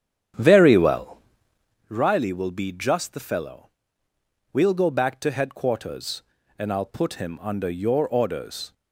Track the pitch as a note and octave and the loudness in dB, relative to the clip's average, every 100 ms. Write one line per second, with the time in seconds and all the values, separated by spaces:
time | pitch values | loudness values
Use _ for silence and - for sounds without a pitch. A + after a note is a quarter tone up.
0 | _ _ _ - B2+ G3+ E3 G2+ E2 B1 | _ _ _ 2 8 10 10 8 6 0
1 | - - _ _ _ _ _ _ _ A2 | -8 -20 _ _ _ _ _ _ _ -2
2 | D#3 G3+ G#2 F2+ F#2 F2+ G2 F2+ G#2+ E3+ | 0 0 -2 -4 -6 -6 -8 -6 -4 -2
3 | - - - F#2 C#2+ B1 - _ _ _ | -4 -14 -6 -6 -6 -16 -20 _ _ _
4 | _ _ _ _ _ B2+ G3 F#3 F3+ C3 | _ _ _ _ _ 0 0 2 0 0
5 | B2+ - D3+ B2+ C3+ - C3 A2+ E2+ C2+ | -2 -2 -6 -4 -6 -4 -4 -4 -8 -12
6 | - - _ _ _ - G#2 G2 G2 - | -12 -14 _ _ _ -10 -4 -4 -6 -6
7 | E3+ - F2 E2 G#2+ G#2 F#2 F2+ G#2+ C3+ | -6 -4 -10 -8 -8 -4 -4 -4 -2 0
8 | D3+ B2 A2 D#2 G#1+ - - _ _ | 0 -2 -2 -4 -10 -14 -16 _ _